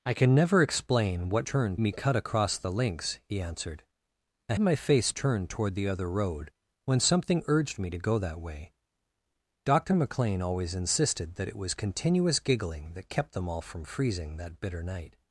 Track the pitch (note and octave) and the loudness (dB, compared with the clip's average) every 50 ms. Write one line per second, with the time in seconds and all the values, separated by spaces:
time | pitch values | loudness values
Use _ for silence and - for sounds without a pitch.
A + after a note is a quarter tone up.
0 | _ B2+ A#2+ - C3 B2+ C3 C#3+ E3+ E3+ G3 F#3 D#3 - - - - - B2+ A#2+ | _ -4 2 4 6 6 8 6 6 6 6 4 4 4 2 -4 0 2 2 2
1 | G#2+ F#2+ F2+ F2 F2 F2+ G2 A2+ - - - C#3 B2 G#2 F#2 G2+ A2+ G#2 - - | 2 2 0 -2 -2 0 0 0 -2 0 0 0 0 0 0 2 0 0 0 0
2 | - C3+ C3+ G#2+ - - - A2 G#2 G2 - - - F#2+ F2+ G#2+ B2+ A2+ E2+ - | 0 0 0 0 -2 0 2 2 2 2 0 -4 -4 -4 -2 0 0 0 -2 -4
3 | - - - - _ _ G#2 G2 F2+ E2+ E2 - - F2 D#2 D2 _ _ _ _ | -6 -8 -8 -8 _ _ -6 -4 -4 -6 -6 -8 -8 -10 -10 -10 _ _ _ _
4 | _ _ _ _ _ _ _ _ _ - A2+ G3 G#3+ F#3 D#3 - - - D3 B2+ | _ _ _ _ _ _ _ _ _ -2 0 2 4 2 2 0 4 4 4 4
5 | G#2 - - - - C#3 B2 G2+ F#2 - - - A2 G2+ F#2 G2+ G2 G2 F#2+ F#2 | 4 0 -4 0 0 0 0 0 -2 -4 -2 -2 -2 -2 0 -2 -2 -2 -2 -2
6 | F#2+ F2 F2+ G2+ G#2 F#2 D#2+ D2 D2+ - _ _ _ _ _ _ _ - C3 B2+ | -2 -2 0 0 0 0 -2 -4 -8 -12 _ _ _ _ _ _ _ 0 2 2
7 | - - F3 F3+ - - F3+ E3 - - D3+ D#3 D#3 - - - F#2+ F2 E2+ F2 | 4 4 2 2 2 2 0 0 2 2 2 2 2 -2 -4 -6 -6 -4 -4 -4
8 | - G#2+ A2+ A2 F#2 E2+ D#2 E2+ E2 E2 D#2 D2+ D#2 - _ _ _ _ _ _ | 0 0 0 0 0 -4 -6 -8 -10 -10 -10 -12 -14 -16 _ _ _ _ _ _
9 | _ _ _ _ _ _ _ _ _ _ _ _ _ B2+ C#3 D#3+ - - F#3+ F3+ | _ _ _ _ _ _ _ _ _ _ _ _ _ 4 4 4 4 4 4 4
10 | D3 - - - B2 A2 F#2+ F2+ F2+ F2+ F2+ F#2 F2+ E2+ F2+ F#2 F2+ F2 - - | 4 2 2 0 2 2 2 0 0 0 0 -2 -2 -2 -2 -4 -2 0 2 2
11 | D#3 - - - F2 E2+ E2+ - F#2+ - - G#2 F#2+ F2+ - - - G2+ F#2 - | 2 0 0 -4 -6 -8 -6 -6 -6 -6 -6 -8 -8 -6 -6 -4 -4 -4 -4 -2
12 | - E3 F3+ F3+ F3 F3 D3 - _ - C3 A2 G#2 E2+ D#2+ D2+ D2+ D#2+ E2+ F#2 | 0 2 2 4 2 2 0 0 _ 0 0 0 0 -4 -6 -6 -10 -10 -12 -12
13 | - _ - - D3+ _ - G2 F2+ F2 E2+ E2+ - - - F2 D#2 - - - | -12 _ -4 -4 -4 _ -4 -4 -4 -2 -4 -6 -6 -8 -10 -10 -10 -8 -4 -2
14 | C#3 B2 G2 F2 E2 D#2 D#2 D#2+ E2+ E2 E2+ - - G2 E2+ E2+ E2+ F2+ F#2+ F#2 | -2 0 -2 -2 -6 -8 -8 -8 -10 -10 -10 -8 -8 -8 -6 -6 -6 -6 -6 -6
15 | D#2 C2 _ _ _ _ | -10 -12 _ _ _ _